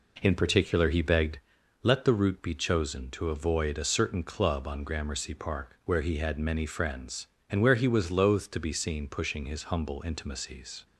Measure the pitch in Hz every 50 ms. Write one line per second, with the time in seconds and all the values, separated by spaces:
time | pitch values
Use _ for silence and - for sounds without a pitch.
0 | _ _ _ - - 101 87 - 90 82 - 101 90 - - 87 85 80 80 87
1 | 80 - 85 80 80 78 78 - _ _ _ _ _ _ _ _ - 107 131 135
2 | - 135 117 101 98 98 95 - - 90 80 - - - 90 82 78 71 - 67
3 | 64 65 - - 90 80 78 73 82 85 82 80 78 76 73 76 73 - - -
4 | 110 - - 92 80 - - - 104 82 73 69 65 71 73 73 71 71 80 78
5 | 73 76 73 - - - - - - 85 78 69 69 - - _ _ - 90 82
6 | 71 85 80 73 76 80 76 73 78 78 80 80 80 76 - - 85 76 67 64
7 | 64 - - - - _ _ _ _ _ - 101 107 131 131 113 131 127 117 110
8 | 92 82 90 92 95 104 104 95 - - - 85 80 80 73 - - 90 80 76
9 | 73 73 - - 80 - - 76 69 67 76 76 - - 90 85 78 71 71 71
10 | 78 87 80 - - 71 67 - - - - 65 64 - - - - _ _